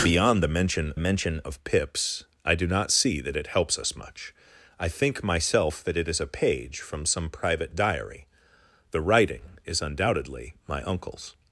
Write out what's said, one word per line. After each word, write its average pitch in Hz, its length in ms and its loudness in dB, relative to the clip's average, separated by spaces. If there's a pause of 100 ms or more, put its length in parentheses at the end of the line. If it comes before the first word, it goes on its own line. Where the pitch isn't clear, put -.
Beyond 95 380 4
the 80 60 4
mention 80 500 0
mention 85 460 0
of - 200 -10
pips, - 600 0 (180)
I 85 120 2
do 87 120 2
not 95 240 2
see 87 300 2
that 69 160 -4
it 73 120 -4
helps - 300 2
us - 160 -6
much. - 400 -16 (460)
I 87 80 0
think 139 340 0
myself 90 640 2
that 82 140 0
it 85 100 0
is 82 140 -2
a 73 40 -2
page 67 540 -2
from 76 240 -8
some 82 240 -2
private 82 480 -2
diary. 80 520 -2 (640)
The 80 100 0
writing 90 400 4 (240)
is - 160 -2
undoubtedly 73 720 -2 (120)
my - 180 -4
uncle's." - 540 -8 (140)